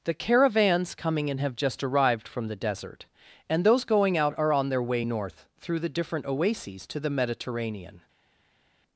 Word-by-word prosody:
The 165 Hz, -, -2 dB
caravans 215 Hz, -, +4 dB
coming 160 Hz, -3 st, -2 dB
in 140 Hz, -1 st, -3 dB
have 140 Hz, -3 st, -3 dB
just 135 Hz, +1 st, -2 dB
arrived 130 Hz, -4 st, +2 dB
from 115 Hz, -3 st, -6 dB
the 110 Hz, -, -6 dB
desert, 95 Hz, -, -6 dB, 0.5 s
and 165 Hz, +5 st, +1 dB
those 245 Hz, +4 st, +6 dB
going 200 Hz, -5 st, +3 dB
out 150 Hz, -1 st, +2 dB
are 155 Hz, 0 st, +2 dB
on 140 Hz, -2 st, +2 dB
their 130 Hz, -1 st, 0 dB
way 120 Hz, -1 st, -1 dB
north 100 Hz, -9 st, -5 dB
through 170 Hz, -2 st, -4 dB
the 170 Hz, 0 st, -3 dB
different 165 Hz, -3 st, -4 dB
oases 135 Hz, -, -2 dB
to 150 Hz, -, -6 dB
the 150 Hz, +1 st, -2 dB
Mediterranean. 115 Hz, -7 st, -4 dB
140 Hz, 175 wpm, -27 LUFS, 120-170 Hz, 0.5 s, those